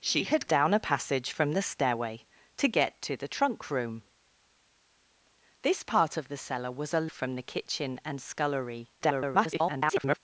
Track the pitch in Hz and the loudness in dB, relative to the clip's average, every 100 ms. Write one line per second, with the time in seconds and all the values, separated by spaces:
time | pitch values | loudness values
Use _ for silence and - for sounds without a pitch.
0 | - 277 196 302 - 147 147 208 - 143 | 0 0 2 0 4 4 6 4 4 0
1 | - 135 123 - 147 160 190 - 131 117 | 2 -2 -2 0 0 0 -2 0 0 2
2 | 117 113 _ _ _ - 269 175 135 _ | -2 -6 _ _ _ 0 2 2 0 _
3 | - 135 135 - 277 - - 139 120 113 | -6 -4 -4 0 0 0 -2 -2 -2 -6
4 | _ _ _ _ _ _ _ _ _ _ | _ _ _ _ _ _ _ _ _ _
5 | _ _ _ _ _ _ 294 370 - 220 | _ _ _ _ _ _ 0 0 2 2
6 | 160 - 131 143 - 127 127 127 147 165 | 4 0 -6 -8 -4 -4 -4 -4 -2 0
7 | 160 - 131 127 - - - - 135 127 | -2 -4 -4 -4 -4 -6 -6 -4 -4 -4
8 | - 139 - - 147 139 123 117 117 _ | -6 -8 -8 -2 0 0 -4 -8 -12 _
9 | 156 139 139 135 214 - 175 139 151 - | 0 2 2 2 2 0 -2 2 0 2
10 | 135 147 | 0 2